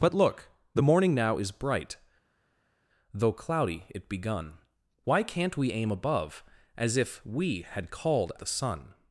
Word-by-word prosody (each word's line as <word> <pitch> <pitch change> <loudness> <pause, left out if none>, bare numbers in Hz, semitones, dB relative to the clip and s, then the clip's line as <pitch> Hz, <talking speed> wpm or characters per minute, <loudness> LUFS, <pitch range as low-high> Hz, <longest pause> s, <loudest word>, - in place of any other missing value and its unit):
But 170 +2 +5
look, 195 -1 +3 0.2
the - - +4
morning 170 +5 +7
now 110 -4 +3
is 100 -1 -3
bright, 130 +5 -3 1.1
Though 110 +1 +2
cloudy 150 - -1
it 100 -3 -12
begun: 95 -5 -5 0.5
Why 205 - +5
can't 180 -5 -2
we 135 -3 +1
aim 110 -1 -1
above, 95 -3 -2 0.4
as 115 +1 +1
if 130 -3 0
We 130 - -1
had 85 - -9
called - - 0
the - - -14
sun? - - -3
115 Hz, 150 wpm, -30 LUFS, 100-165 Hz, 1.1 s, morning